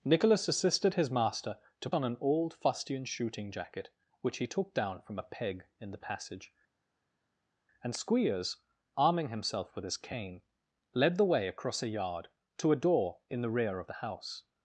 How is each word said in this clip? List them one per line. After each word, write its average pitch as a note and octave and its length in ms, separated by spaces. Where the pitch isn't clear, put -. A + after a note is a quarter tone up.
Nicholas F3 440
assisted F3+ 480
his D3+ 160
master A2+ 480
to - 160
on C#3 100
an A#2+ 160
old D#3+ 320
fustian C3 540
shooting A2 440
jacket, - 380
which B2+ 160
he B2 100
took - 280
down F#2+ 260
from G2 180
a - 100
peg F#2+ 360
in G#2 100
the G#2+ 140
passage; - 480
and A#2+ 120
Squeers, C#3+ 640
arming D#3+ 360
himself G#2 440
with G2 120
his F2+ 100
cane, F#2+ 460
led D3+ 240
the G#3 80
way C3+ 240
across - 340
a B2 60
yard, F#2 400
to D#3 120
a D3+ 60
door B2 440
in B2 100
the A#2+ 80
rear A2 320
of - 80
the - 160
house. - 440